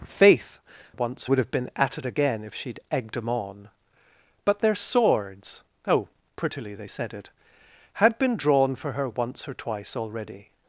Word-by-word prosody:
Faith, - - +6 0.3
once 125 +1 -4
would 135 +1 +3
have 130 0 +1
been 125 - -2
at 135 -1 +1
it 130 - -6
again 130 -4 0
if 105 - -12
she'd 125 -4 -7
egged 115 -4 -3
'em 115 0 -6
on! 100 -4 -4 0.8
but 205 +1 +2
their 215 -1 +5
swords 105 - +1 0.3
oh, - - +3 0.3
prettily 105 -1 -5
they - - -12
said - - -5
it! - - -12 0.6
had 225 +2 +5
been 250 -3 +2
drawn 135 -4 +4
for 145 +1 -5
her 140 -2 -2
once 120 +5 -4
or 135 - -7
twice 110 +1 -6
already. 110 -3 -8
125 Hz, 170 wpm, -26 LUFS, 110-140 Hz, 0.8 s, Faith